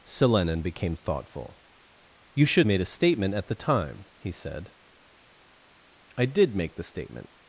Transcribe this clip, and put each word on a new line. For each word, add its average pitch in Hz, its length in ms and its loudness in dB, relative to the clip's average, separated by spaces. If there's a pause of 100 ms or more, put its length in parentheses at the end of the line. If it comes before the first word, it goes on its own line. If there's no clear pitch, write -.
Selenin 90 560 2
became 82 340 -4
thoughtful. 69 640 -8 (720)
"You 143 120 4
should - 200 4
made 101 160 4
a 90 40 0
statement 107 500 0
at 101 120 -6
the - 80 -4
time," 95 500 -2 (140)
he 95 120 -8
said. - 420 -10 (1400)
"I 123 100 2
did 143 280 2
make 85 220 -2
the - 60 -8
statement." 58 480 -10 (180)